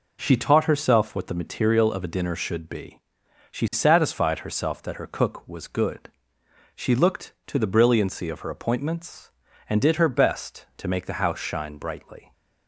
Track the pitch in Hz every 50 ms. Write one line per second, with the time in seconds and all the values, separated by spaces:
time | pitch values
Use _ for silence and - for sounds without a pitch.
0 | _ _ _ - - - 135 113 - - 147 156 151 - 151 - - - 120 110
1 | 104 - - 98 - - 90 87 85 - - - 107 110 113 110 113 107 - 85
2 | 92 85 82 92 87 90 85 - - - 90 82 80 - - 78 71 - - _
3 | _ _ _ _ _ _ _ _ _ _ - - 120 110 - - - 151 160 175
4 | 160 - - - 85 80 80 - - 82 - - - 80 76 - - 90 87 -
5 | 87 - - - 127 107 - - - - 85 85 - - - 113 110 92 - -
6 | _ - _ _ _ _ _ _ _ _ _ _ _ _ _ - - - 123 123
7 | 160 185 180 - - - _ _ _ - - 131 113 98 92 110 117 123 123 110
8 | 101 95 - - 90 80 80 - - 82 - _ - 117 120 - - 156 165 165
9 | - - - - - _ _ _ _ _ _ _ _ - 107 107 120 156 160 -
10 | 165 151 123 139 131 - - - - - _ - - _ _ - - 95 92 92
11 | - - 90 90 98 87 - - - - - 80 76 76 76 73 82 82 78 78
12 | _ - - - - _ _ _ _ _ _ _ _